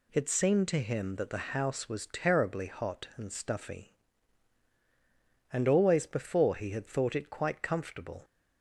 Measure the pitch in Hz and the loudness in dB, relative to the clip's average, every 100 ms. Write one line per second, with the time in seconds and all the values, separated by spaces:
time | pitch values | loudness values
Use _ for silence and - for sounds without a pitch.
0 | _ 156 135 - 185 202 190 160 110 117 | _ -2 0 2 4 4 4 0 0 -2
1 | 95 95 98 101 - 135 135 - - 107 | -2 -4 -4 -4 -4 0 0 -2 -6 -8
2 | - - 175 175 101 95 92 - 104 90 | -6 -2 2 4 2 -2 -8 -4 -6 -6
3 | - - 104 - - 107 - 90 - _ | -12 -12 -10 -8 -6 -6 -6 -12 -14 _
4 | _ _ _ _ _ _ _ _ _ _ | _ _ _ _ _ _ _ _ _ _
5 | _ _ _ _ _ 123 127 151 196 165 | _ _ _ _ _ 0 4 6 6 4
6 | - 143 - 180 135 90 104 107 - - | 2 -6 0 4 4 2 -4 -6 -4 0
7 | 127 147 143 - 156 - - 165 - - | 0 -2 -6 -4 -4 -4 -4 -4 -4 -12
8 | - - - _ _ _ | -12 -14 -16 _ _ _